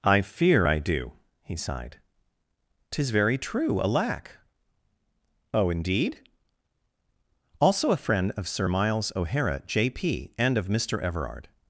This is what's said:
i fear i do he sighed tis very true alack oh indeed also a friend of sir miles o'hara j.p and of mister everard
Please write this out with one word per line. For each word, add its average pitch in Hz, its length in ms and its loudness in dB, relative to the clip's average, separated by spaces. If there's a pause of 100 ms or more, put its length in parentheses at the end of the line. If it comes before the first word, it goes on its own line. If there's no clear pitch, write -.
i 101 180 6
fear 135 460 2
i 78 140 4
do 71 320 -2 (320)
he 85 140 -8
sighed 64 400 -8 (920)
tis 143 200 -4
very 107 280 2
true 247 440 -2
alack 151 560 -2 (1160)
oh 98 160 4
indeed 92 480 0 (1400)
also 202 320 4
a 175 60 4
friend 98 400 0
of 95 100 -6
sir 98 200 -2
miles 104 500 0
o'hara 92 500 -2
j.p 110 720 -2
and 123 200 2
of 92 100 -2
mister 107 320 -2
everard 71 480 -4 (220)